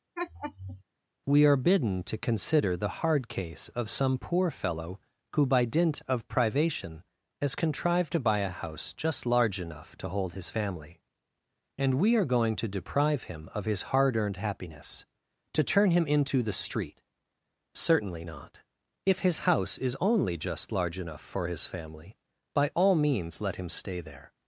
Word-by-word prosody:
We 145 +1 +7
are 145 -1 +7
bidden 125 - +2
to 110 - -4
consider 110 - +2
the 105 +3 -4
hard 150 -7 +1
case 85 -4 -4
of 120 -3 -4
some 130 0 +2
poor 175 +3 0
fellow 85 - -5 0.3
who 145 -2 +3
by 125 -2 +4
dint 155 +5 +1
of 125 -3 -2
privation 125 - 0 0.4
has 145 -2 +1
contrived 175 +1 0
to 170 - +2
buy 110 -4 +2
a 100 -1 -1
house 80 -4 -7
just 150 -8 -2
large 120 -6 +2
enough 80 -3 -11
to - - -5
hold 95 -1 -3
his 95 -2 -5
family. 90 -7 -4 0.8
And 135 -1 +2
we 215 - +4
are 205 - +4
going 115 -4 +1
to 100 -4 -3
deprive 145 +7 0
him 80 -2 -11
of 105 0 -5
his 105 -3 +1
hard 135 -2 +2
earned 105 -3 -1
happiness, 90 -7 -7 0.5
to 155 - +3
turn 200 +6 +4
him 170 -1 +3
into 145 -3 +2
the 105 -5 -2
street! - - -4 0.7
Certainly 95 - +2
not. 80 -1 -12 0.4
If 190 -1 +3
his 180 -4 +2
house 95 +1 +2
is 130 0 -2
only 195 - +2
just 80 - -4
large 90 0 -1
enough 80 -5 -8
for 90 -3 -4
his 85 -3 -1
family, 80 +2 -10 0.4
by 145 0 +2
all 190 +2 +5
means 125 - 0
let 100 -3 -2
him 90 -2 -6
stay 90 0 -2
there. 85 - -13
115 Hz, 165 wpm, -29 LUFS, 90-145 Hz, 0.8 s, We